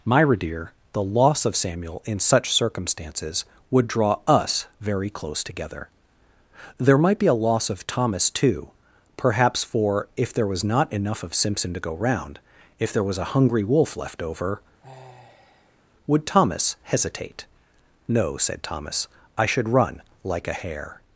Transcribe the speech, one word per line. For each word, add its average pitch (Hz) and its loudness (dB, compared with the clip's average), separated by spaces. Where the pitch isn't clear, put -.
Myra 131 4
dear, 82 -8
the 104 -2
loss 120 4
of 104 0
Samuel 85 -4
in 107 -4
such - 2
circumstances 85 -4
would 127 4
draw 107 0
us - 2
very 104 -4
close 76 -6
together. 78 -10
There 135 6
might 180 4
be 202 4
a 139 6
loss 113 2
of 98 -6
Thomas 117 0
too, 78 0
perhaps 123 2
for 104 0
if 127 -2
there 113 0
was 95 -2
not 120 0
enough 104 -4
of 87 -10
Simpson 101 0
to 92 -6
go 82 -6
round, 80 -2
if 113 -2
there 110 0
was 95 -2
a 85 -6
hungry 120 4
wolf 131 2
left - -8
over, 87 -6
would 151 2
Thomas - 0
hesitate?" - -6
"No," 92 0
said - -4
Thomas, - -8
"I 110 0
should 110 -2
run 113 0
like 87 -6
a 85 -6
hare." 76 -10